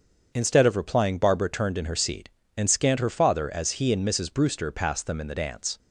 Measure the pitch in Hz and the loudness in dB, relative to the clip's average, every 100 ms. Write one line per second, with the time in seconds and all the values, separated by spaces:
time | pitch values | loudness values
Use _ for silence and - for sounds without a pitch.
0 | _ _ _ 123 117 143 123 101 - 123 | _ _ _ -4 4 6 6 2 0 0
1 | 101 92 101 90 95 - 104 90 85 87 | 0 2 2 4 0 -2 -2 -2 -4 -4
2 | - 60 - _ _ - 101 - 139 131 | -4 -6 -12 _ _ -4 -2 2 2 0
3 | 120 - 160 80 73 85 80 - 131 98 | -2 2 2 2 -2 -4 -6 -2 0 2
4 | 101 - 85 - 147 - 78 - 82 73 | 0 -2 -4 0 0 0 -6 -2 -4 -4
5 | - 78 76 78 76 58 - - _ | -6 -6 -6 -6 -6 -6 -10 -10 _